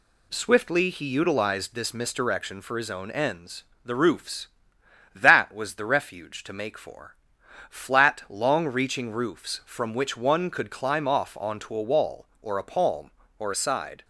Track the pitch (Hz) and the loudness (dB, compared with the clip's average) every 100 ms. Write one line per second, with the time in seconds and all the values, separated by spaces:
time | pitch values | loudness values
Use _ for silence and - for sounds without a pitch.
0 | _ _ _ - - 240 - 175 185 - | _ _ _ -8 4 4 4 0 0 -2
1 | 143 131 170 135 101 98 92 120 113 113 | -2 0 2 4 2 0 -4 -6 -6 -4
2 | 120 - 123 95 - 95 - 117 107 92 | -6 -2 -2 -2 -4 -12 -8 -8 -6 -8
3 | 98 139 147 87 87 - _ _ 120 123 | -8 -4 -4 -4 -14 -16 _ _ -8 2
4 | 170 113 - - - _ _ _ _ - | 2 2 -6 -12 -12 _ _ _ _ -20
5 | - 95 135 160 98 104 104 - 107 139 | -20 4 8 8 6 -6 -10 -8 0 0
6 | - 92 78 - - 98 107 - - - | 0 -16 -14 -14 -12 -10 -10 -10 -18 -18
7 | - _ _ _ _ - - - - 131 | -20 _ _ _ _ -20 -20 -16 2 6
8 | 143 - - 101 120 151 160 123 135 139 | 6 4 -14 0 4 4 2 0 -2 -4
9 | 120 107 120 - - - - - 113 113 | -4 -4 -4 -6 -10 -10 -10 -6 -4 -2
10 | 139 117 123 160 180 - 107 - 135 151 | -4 -2 0 2 0 -4 -6 -4 -2 0
11 | 135 135 90 - 104 107 - 110 107 151 | 0 0 -2 -6 -6 -6 -6 -6 2 2
12 | 87 - - _ 110 98 - 180 170 76 | 2 -4 -18 _ -4 -4 -2 0 0 -2
13 | 71 _ _ _ 104 95 - 127 78 - | -10 _ _ _ -4 -2 -2 -4 -6 -12